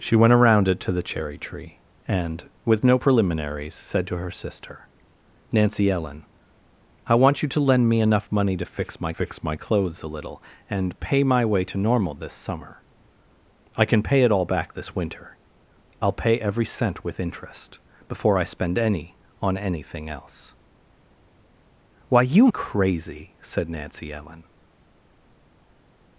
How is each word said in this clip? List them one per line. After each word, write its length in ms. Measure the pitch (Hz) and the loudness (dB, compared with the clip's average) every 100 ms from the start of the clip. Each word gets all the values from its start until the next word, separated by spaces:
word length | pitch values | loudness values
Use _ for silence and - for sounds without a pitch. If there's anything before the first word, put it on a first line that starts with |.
She 140 | - | 4
went 180 | 110 113 | 6 6
around 340 | 120 120 107 95 | 6 6 6 4
it 120 | 92 | 0
to 120 | - | -2
the 120 | 90 | -4
cherry 340 | - 85 76 73 | -4 -6 -8 -10
tree 440 | - 76 80 _ _ _ - | -12 -12 -14 _ _ _ -4
and 420 | 95 82 80 - _ | -2 -2 -6 -12 _
with 180 | - 110 | 0 4
no 140 | 127 | 4
preliminaries 800 | 127 139 127 95 80 73 73 76 | 4 4 4 2 0 -4 -6 -8
said 320 | - - 98 92 | -10 -4 -4 -2
to 80 | |
her 160 | 87 87 | -6 -6
sister: 560 | - 90 - - - - _ _ _ _ _ _ | -8 -10 -12 -16 -20 -20 _ _ _ _ _ _
"Nancy 400 | 107 107 - 101 | 2 2 2 0
Ellen, 340 | 90 78 73 - _ _ _ _ _ _ _ | 0 -4 -12 -18 _ _ _ _ _ _ _
I 100 | - | 0
want 280 | 120 131 139 | 4 4 4
you 60 | 143 | -2
to 180 | 151 139 | 0 4
lend 220 | 127 117 | 4 4
me 100 | 113 | 4
enough 320 | 110 104 - | 4 2 2
money 240 | 107 98 | 0 0
to 200 | 92 87 | 0 -4
fix 260 | - 90 - | -6 -8 -4
my 100 | 82 82 | -6 -4
fix 280 | 90 - | -6 -4
my 100 | 78 | -6
clothes 480 | 78 - 107 92 80 | -6 0 0 0 -4
a 60 | 80 | -8
little 340 | 76 71 73 - - _ | -8 -10 -14 -18 -20 _
and 320 | 98 92 - | -4 -4 -4
pay 220 | - 139 | -2 2
my 240 | 139 123 117 | 4 2 2
way 180 | 101 92 | 0 0
to 120 | 98 | -2
Normal 380 | 107 120 90 71 | 2 2 0 -4
this 180 | 78 | -10
summer. 500 | - - 80 73 - _ _ _ _ _ _ _ _ _ - | -8 -8 -8 -10 -20 _ _ _ _ _ _ _ _ _ -2
I 100 | 113 | 2
can 160 | 110 | 2
pay 220 | 104 139 | 2 2
it 80 | 123 | 4
all 140 | 101 85 | 2 2
back 280 | 90 87 | -2 -2
this 220 | - - 98 | -10 -6 -4
winter. 420 | 82 - - - _ _ _ _ _ _ | -4 -8 -18 -20 _ _ _ _ _ _
I'll 160 | 101 - | -2 0
pay 220 | 117 113 | 0 2
every 260 | 107 107 - | 0 -2 -4
cent 380 | - 110 87 | 0 -2 -2
with 160 | 87 82 | -8 -6
interest, 580 | 87 - - - - - _ _ - | -6 -6 -16 -16 -18 -20 _ _ -14
before 320 | - 110 95 | 0 2 2
I 40 | |
spend 360 | 87 - 87 95 | 0 -2 -2 0
any 400 | 113 92 82 _ _ _ | 0 -2 -6 _ _ _
on 160 | 101 95 | -2 -2
anything 520 | 101 82 71 78 78 | -2 -4 -6 -12 -10
else." 460 | 73 - - - _ _ _ _ _ _ _ _ _ _ _ _ _ _ _ _ | -12 -12 -14 -14 _ _ _ _ _ _ _ _ _ _ _ _ _ _ _ _
"Why, 160 | 123 | 2
you 240 | 127 165 254 | 6 6 6
crazy!" 880 | - - 104 95 87 82 76 - _ | 4 -4 0 2 0 -6 -14 -18 _
said 300 | - - 82 | -6 -4 -4
Nancy 420 | 80 71 - 76 | -6 -8 -10 -12
Ellen. 340 | 73 76 82 - _ _ _ _ _ _ _ _ _ _ _ _ _ _ _ _ | -12 -14 -20 -20 _ _ _ _ _ _ _ _ _ _ _ _ _ _ _ _